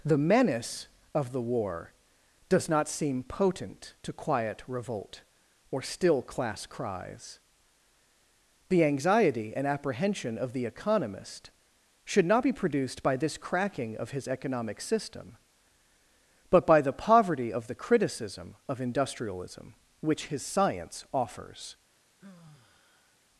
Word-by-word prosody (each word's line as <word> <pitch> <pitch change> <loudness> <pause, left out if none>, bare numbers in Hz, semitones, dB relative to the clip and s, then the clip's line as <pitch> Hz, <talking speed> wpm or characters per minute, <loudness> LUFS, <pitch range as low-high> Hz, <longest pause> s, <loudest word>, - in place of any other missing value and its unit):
The 155 0 +4
menace 165 - +3 0.3
of 145 -6 -1
the 130 -1 -3
war 115 -8 -3 0.6
does 185 -2 +4
not 150 -2 +2
seem 150 -4 -2
potent 190 +8 -3
to - - -9
quiet 110 -3 -2
revolt 125 -3 -8 0.5
or - - -4
still - - +2
class - - -5
cries. - - -10 1.3
The 180 -2 +6
anxiety 145 - +3
and 140 - -2
apprehension 140 - -2
of 130 -2 -5
the 130 -2 -2
economist 210 - -3 0.6
should 200 -4 +4
not 225 - +4
be 275 - +4
produced 145 - -2
by 130 - +2
this 155 +3 -2
cracking 180 - -3
of 115 +3 -8
his 135 -3 -6
economic 125 -5 -5
system, 220 -3 -4 1.1
but 180 -2 +7
by 160 -2 +9
the 140 -2 0
poverty 165 - +5
of 120 -2 -5
the 125 - -8
criticism 125 - 0
of 135 -3 -4
industrialism 120 -7 -4 0.3
which - - -1
his - - -6
science - - -1
offers. - - -5
140 Hz, 120 wpm, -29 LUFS, 120-180 Hz, 1.3 s, by